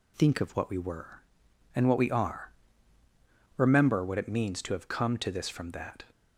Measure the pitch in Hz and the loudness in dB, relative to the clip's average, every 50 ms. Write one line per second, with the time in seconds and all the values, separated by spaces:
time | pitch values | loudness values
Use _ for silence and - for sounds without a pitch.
0 | _ _ _ - 156 151 135 - 98 - - 101 92 - 101 92 87 92 82 82 | _ _ _ 4 4 4 4 2 -2 -2 -2 -4 -4 -2 -4 -6 -6 -6 -8 -10
1 | - - - - _ _ _ _ _ _ _ _ _ _ _ 123 123 127 123 123 | -12 -16 -20 -20 _ _ _ _ _ _ _ _ _ _ _ 0 2 2 4 2
2 | 127 120 123 120 104 85 - - - - _ _ _ _ _ _ _ _ _ _ | 2 0 2 0 -2 -2 -4 -10 -14 -18 _ _ _ _ _ _ _ _ _ _
3 | _ _ _ _ _ _ _ _ _ _ _ - 131 127 135 139 143 135 113 95 | _ _ _ _ _ _ _ _ _ _ _ 2 4 6 6 6 6 4 4 2
4 | 90 92 95 104 98 - 104 117 113 101 92 - - - 101 90 - _ - - | -2 -2 -4 -4 -4 -2 -4 -2 -2 -2 -6 -8 -6 -6 -6 -6 -6 _ -4 -2
5 | 120 117 120 110 - 101 92 92 87 - - - 87 85 85 85 80 80 - - | -2 -2 -2 -2 -4 -4 -4 -4 -8 -8 -10 -10 -12 -10 -10 -12 -12 -12 -14 -18
6 | - _ _ _ _ _ _ | -20 _ _ _ _ _ _